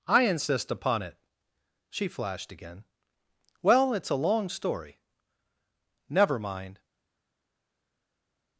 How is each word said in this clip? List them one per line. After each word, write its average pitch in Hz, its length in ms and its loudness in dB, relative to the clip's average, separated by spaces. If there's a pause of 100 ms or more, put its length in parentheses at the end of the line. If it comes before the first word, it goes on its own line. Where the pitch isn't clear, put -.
"I 233 160 4
insist 156 480 0
upon 113 300 0
it!" 87 160 -10 (720)
she - 180 -6
flashed 98 440 -6
again. 87 320 -14 (760)
"Well, 254 320 4
it's 196 160 -6
a 151 60 2
long 185 340 0
story." 85 500 -6 (1080)
"Never 156 280 4
mind. 95 440 -6 (1800)